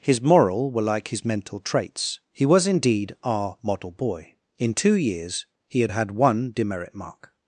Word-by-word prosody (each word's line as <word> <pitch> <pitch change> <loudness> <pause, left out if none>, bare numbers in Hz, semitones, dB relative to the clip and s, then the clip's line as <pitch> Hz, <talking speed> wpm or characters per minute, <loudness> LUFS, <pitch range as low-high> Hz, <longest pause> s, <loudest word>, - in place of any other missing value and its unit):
His 135 -4 +3
moral 135 - +5
were 115 -2 -1
like 105 -1 -2
his 115 -3 -5
mental 105 -3 -4
traits. - - -3
He - - -2
was 180 +6 +6
indeed 125 - +1
our 100 -5 -3
model 95 -3 -5
boy. 85 - -6 0.2
In 115 -2 -1
two 205 - +4
years 90 - -2 0.2
he 125 - 0
had 115 -2 0
had 105 -1 -3
one 125 0 +2
demerit 100 -6 -4
mark. - - -16
115 Hz, 175 wpm, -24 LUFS, 100-130 Hz, 0.2 s, was